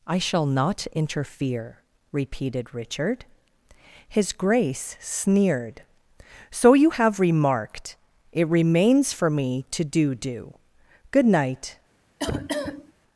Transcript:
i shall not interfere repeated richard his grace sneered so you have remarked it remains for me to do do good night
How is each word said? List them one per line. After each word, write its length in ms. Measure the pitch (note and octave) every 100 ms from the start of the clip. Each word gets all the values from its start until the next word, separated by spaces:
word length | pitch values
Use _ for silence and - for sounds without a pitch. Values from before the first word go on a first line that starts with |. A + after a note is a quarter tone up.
| -
i 100 | F3+
shall 300 | - F3+ D3
not 400 | C3+ C#3+ G3+ -
interfere 880 | D#3+ D#3 D3+ C3+ - C3+ A#2+ A#2 - _ _ _
repeated 640 | D3 C3+ - C3+ B2+ A#2
richard 520 | A#2+ A2+ - E3 B3+ - _ _ _ _ - - - _
his 240 | G#3+ F#3+
grace 640 | - F#3 A#3+ D#3+ C3 - -
sneered 800 | - - - G3 G3 C3 A2+ - - _ _ _ - - -
so 220 | - A#3+
you 180 | C#4 D#4
have 280 | - A3+ G3+
remarked 800 | F3+ D#3+ C#3+ B2 G#2+ - - - _ _ _
it 160 | - E3
remains 640 | E3+ E3 E3 G#3 C4+ C4+
for 180 | - E3
me 360 | D3+ C3 B2+ -
to 120 | -
do 320 | D3+ E3 D3
do 400 | B2 C3+ A#2 - - _ _ _ _ _
good 140 | C4+
night 540 | A#3+ F3 C3 C3 - - _ _ _ _ - - - D4 C#4 C#4+ - _ _